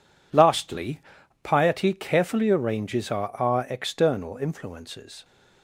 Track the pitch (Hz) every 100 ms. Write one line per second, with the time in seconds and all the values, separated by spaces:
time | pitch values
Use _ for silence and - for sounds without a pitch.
0 | _ _ _ 143 160 - - - 92 151
1 | - - _ _ - 147 165 165 190 190
2 | - 156 180 220 220 185 117 110 104 123
3 | 110 104 104 - 123 123 123 127 - -
4 | 160 113 82 120 143 - 98 82 85 -
5 | - - _ _ _ _